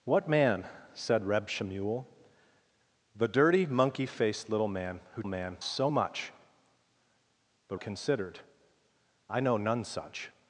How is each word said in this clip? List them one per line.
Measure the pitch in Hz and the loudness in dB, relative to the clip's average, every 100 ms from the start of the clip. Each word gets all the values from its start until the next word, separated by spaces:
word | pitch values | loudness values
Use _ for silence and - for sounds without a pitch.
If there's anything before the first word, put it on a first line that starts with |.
"What | - 170 160 | 2 0 4
man?" | 151 135 92 - - - | 4 4 2 -4 -16 -20
said | - - 113 | -10 2 2
Reb | 98 104 101 | 4 0 0
Shemuel. | - 101 95 101 120 131 - - _ _ _ _ _ _ _ _ | -6 -4 -4 -4 -6 -8 -20 -20 _ _ _ _ _ _ _ _
"The | 104 113 | 0 2
dirty | 123 156 185 | 6 6 4
monkey | 170 127 135 - | 2 4 2 2
faced | 131 - 110 104 - | -4 0 0 0 -2
little | 107 107 | 0 0
man | 95 90 92 - | -2 -4 -8 -12
who | - | -8
man | 104 92 90 90 | -6 -4 -6 -8
so | - - 135 | -8 -2 0
much." | 143 92 - - - _ _ _ _ _ _ _ _ _ _ _ _ _ | 2 0 -4 -12 -16 _ _ _ _ _ _ _ _ _ _ _ _ _
The | 95 | -10
Considered. | - 98 - 135 92 - - _ _ _ _ _ _ _ - | -8 -6 -4 -4 -4 -12 -20 _ _ _ _ _ _ _ -6
"I | 110 | -2
know | 131 110 | 0 2
none | 107 117 | 0 -2
such." | 104 - - - - _ | -4 -8 -10 -14 -14 _